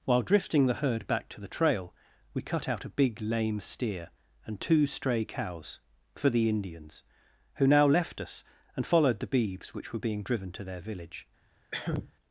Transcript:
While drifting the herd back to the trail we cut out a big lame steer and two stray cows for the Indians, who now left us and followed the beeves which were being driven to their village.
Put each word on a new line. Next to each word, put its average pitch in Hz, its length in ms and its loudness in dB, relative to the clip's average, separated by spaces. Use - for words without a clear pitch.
While 123 180 4
drifting 160 420 4
the 123 160 0
herd 120 240 0
back - 240 -2
to - 120 -12
the 101 60 -10
trail 107 460 0
we 131 80 -2
cut - 260 -4
out 120 180 -4
a 110 40 -8
big 113 320 0
lame 110 380 0
steer 98 500 -4
and 107 140 -6
two 151 280 2
stray 120 380 -2
cows 90 540 -8
for 139 160 2
the 113 180 4
Indians, 85 540 -4
who 135 120 4
now 147 180 6
left 160 340 2
us - 240 -8
and 127 120 -2
followed 143 340 4
the 113 80 -4
beeves 104 480 -2
which - 180 -8
were 113 60 -4
being 104 240 -2
driven 95 300 -2
to - 100 -10
their 92 180 -6
village. 90 460 -10